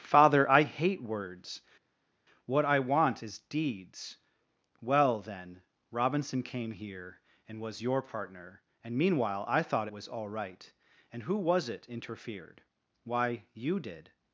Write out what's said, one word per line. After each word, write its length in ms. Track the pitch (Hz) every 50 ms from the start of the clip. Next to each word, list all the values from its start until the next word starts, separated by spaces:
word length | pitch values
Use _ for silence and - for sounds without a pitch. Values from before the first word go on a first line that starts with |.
"Father, 480 | - - - 147 151 147 143 139 139 131
I 140 | 135 147 156
hate 380 | 127 - - 156 190 196 -
words! 600 | 131 107 110 104 98 90 92 90 90 - - - _ _ _ _ _ _ _ _ _ _ _ _ _ _ _ _ _
What 220 | - 127 147 151
I 140 | 143 143 139
want 420 | 131 123 139 156 160 139 110 -
is 160 | 117 107 - -
deeds. 800 | _ _ - 156 160 143 110 95 92 87 - - - - - _ _ _ _ _ _ _ _ _ _ _ _ _
Well, 380 | 117 117 139 147 147 131 117 107
then; 420 | 95 110 101 92 90 90 90 90 _ _ _ _ _ _
Robinson 520 | 117 117 120 131 139 147 139 - - 127
came 300 | 120 - - 123 117 113
here 480 | 107 90 107 104 95 92 90 90 90 _ _ _ _ _ _ -
and 120 | 110 110
was 220 | 110 110 104 -
your 200 | 110 123 131 135
partner, 600 | 127 - - 110 101 92 95 90 87 90 95 - _ _ _ _ -
and 140 | 117 117 127
meanwhile 480 | 165 196 180 139 113 101 98 98 104 113
I 140 | 120 151
thought 260 | 170 - - 120
it 80 | 107 104
was 160 | 104 104 101
all 220 | - 123 117 107 101
right. 420 | 104 110 104 92 92 _ - - _ _ _ _ _ _ _ _
And 140 | - 120 107
who 120 | 139 196
was 320 | 214 180 160 175 185 156 120
it 180 | 101 87 - -
interfered? 760 | 120 117 - - 113 - - 123 107 95 80 - - - _ _ _ _ _ _ _ _
Why, 400 | _ 113 120 120 120 120 120 113 104 _
you 280 | _ 113 117 147 190 196
did. 300 | 135 107 85 78 80 - _ _ _ _